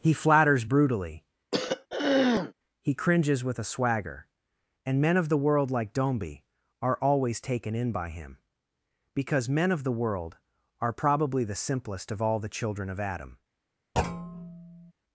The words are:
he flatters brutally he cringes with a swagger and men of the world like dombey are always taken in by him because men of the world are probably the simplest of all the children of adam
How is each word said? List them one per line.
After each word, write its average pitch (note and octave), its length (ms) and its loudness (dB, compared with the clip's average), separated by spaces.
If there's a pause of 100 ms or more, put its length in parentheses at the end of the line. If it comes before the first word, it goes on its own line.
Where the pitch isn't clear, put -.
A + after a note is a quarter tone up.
he D#3 120 4
flatters D3+ 520 4
brutally G#2+ 600 0 (1500)
he C#3+ 140 -2
cringes D3 500 2
with B2+ 140 -4
a A2 100 -6
swagger G#2 600 -2 (580)
and C3 160 2
men E3 160 4
of E3 120 0
the D#3 80 4
world C#3+ 340 2
like A#2 240 -2
dombey G#2+ 500 -2 (340)
are B2 220 0
always C3+ 400 0
taken A2+ 340 -4
in A#2+ 160 0
by F2 200 -6
him D2+ 260 -14 (800)
because C3 340 0
men D#3+ 220 2
of D#3 120 -2
the C3 80 -2
world G#2 460 -4 (420)
are A#2 140 -2
probably C#3+ 500 0
the G#2 120 -4
simplest A2 560 -6
of G#2+ 100 -6
all A2 180 0
the G#2 140 -6
children G2+ 380 -4
of F#2 80 -6
adam E2 400 -8 (1800)